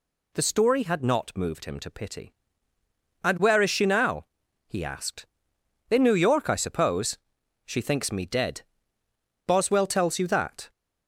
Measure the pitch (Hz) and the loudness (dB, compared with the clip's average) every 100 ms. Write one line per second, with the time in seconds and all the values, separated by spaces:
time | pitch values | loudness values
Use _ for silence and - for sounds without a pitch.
0 | _ _ _ - - - 226 269 185 170 | _ _ _ -4 -2 2 2 2 0 -2
1 | 123 120 - 95 87 78 - 71 76 - | 0 0 -2 -6 -4 -6 -10 -10 -12 -12
2 | 98 - - _ _ _ _ _ _ _ | -12 -12 -16 _ _ _ _ _ _ _
3 | _ _ 175 180 214 214 196 - 196 202 | _ _ -2 2 4 4 2 2 2 2
4 | 233 78 - _ _ _ _ 101 73 67 | 0 -4 -12 _ _ _ _ -6 -6 -8
5 | - - - _ _ _ _ _ _ 240 | -10 -12 -20 _ _ _ _ _ _ 2
6 | 254 196 180 294 - 104 - - 151 87 | 4 4 4 2 0 -2 -2 0 0 0
7 | - - _ _ _ _ - 120 117 143 | -4 -6 _ _ _ _ -6 -4 -2 -2
8 | - 98 87 123 104 69 _ _ _ _ | -2 -4 -4 -2 -4 -6 _ _ _ _
9 | _ _ _ _ - 185 185 202 190 196 | _ _ _ _ 0 2 4 2 2 0
10 | 175 - 180 185 85 - - _ _ _ | 0 0 0 0 -2 -8 -20 _ _ _